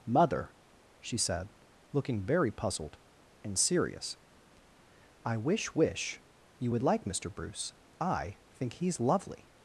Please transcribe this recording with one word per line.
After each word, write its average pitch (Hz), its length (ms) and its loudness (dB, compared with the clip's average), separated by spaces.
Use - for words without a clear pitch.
"Mother," 123 480 2
she - 180 -6
said, 92 360 -2
looking 127 320 0
very 131 280 2
puzzled - 460 -4
and 98 160 -4
serious, - 580 0
"I 117 140 0
wish 131 380 0
wish - 460 2
you 120 140 0
would 117 120 2
like 202 240 2
Mister - 240 -4
Bruce. - 440 -8
I 120 380 -2
think 123 220 -6
he's 175 260 -4
lovely." - 520 0